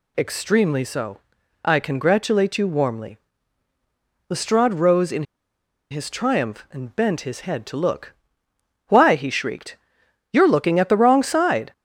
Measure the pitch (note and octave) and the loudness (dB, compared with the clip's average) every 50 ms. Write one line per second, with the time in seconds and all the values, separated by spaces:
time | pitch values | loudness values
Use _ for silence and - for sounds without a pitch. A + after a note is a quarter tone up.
0 | _ _ _ - C3+ - - - - - G#3 A3+ G#3+ E3 D3 C3 B2+ - - C#3 | _ _ _ -6 -6 -6 -8 -12 -2 0 2 2 2 2 0 -2 -4 -4 -6 -8
1 | A2+ G#2+ G2 - _ _ _ _ _ _ _ _ - - D#3+ D3 - - C#3 C3 | -8 -8 -12 -16 _ _ _ _ _ _ _ _ 0 0 0 0 0 -2 -6 0
2 | - E3 G3 G#3+ - - A3 G3+ G3 G3 - - G3+ F#3+ D#3 D3 C#3+ B2+ A2+ A2 | 2 2 2 2 0 0 0 0 0 0 -2 -4 -4 -2 0 -2 -2 -2 -2 -6
3 | A2 G#2 G#2+ _ _ _ _ _ _ _ _ _ _ _ _ _ _ _ _ _ | -12 -14 -16 _ _ _ _ _ _ _ _ _ _ _ _ _ _ _ _ _
4 | _ _ _ _ _ _ F3 - - - A3 A3+ A#3+ B3 G3+ D3+ E3 F3+ F3 F3+ | _ _ _ _ _ _ -8 -8 -2 0 2 2 2 2 0 2 2 4 4 4
5 | F3+ E3+ A2+ D3 D3+ _ _ _ _ _ _ _ _ _ _ _ _ _ C#3 E3+ | 2 -2 -4 -6 -8 _ _ _ _ _ _ _ _ _ _ _ _ _ -12 -10
6 | - - - - A#3+ C4 C4+ F3+ B2 A2 G#2 - - _ - C#3 B2+ A#2 _ - | -10 -10 -10 -4 -2 -2 0 0 -2 -4 -8 -14 -20 _ -12 -12 -12 -8 _ -2
7 | A3+ A3 F3 - - C3+ A#2+ - - F#3 E3 A#2+ G#2+ - - C3+ F3 E3 G2 - | 0 0 -2 -4 -6 -10 -10 -10 -8 -8 -8 -8 -8 -10 -6 -4 -2 -4 -4 -6
8 | - - _ _ _ _ _ _ _ _ _ _ _ _ _ _ _ _ F#3+ A#3 | -12 -20 _ _ _ _ _ _ _ _ _ _ _ _ _ _ _ _ 6 6
9 | D#4+ D4+ E3+ C#3 C3+ C3+ - - - A#2+ G#2+ - - - - _ _ _ _ _ | 6 6 4 0 -2 -6 -6 -6 -6 -6 -8 -8 -14 -20 -20 _ _ _ _ _
10 | _ _ _ _ _ _ - C4+ F#4+ E4+ G3 D3 - F3 E3 F3 F#3 - G#3+ G3+ | _ _ _ _ _ _ 2 4 4 4 4 2 2 2 2 2 2 2 2 4
11 | A#3 B3 C4 C#4 B3+ - - D#4+ F4 F4 D3+ A2 A2 - _ _ | 6 6 6 4 2 0 0 0 0 0 0 -2 -4 -8 _ _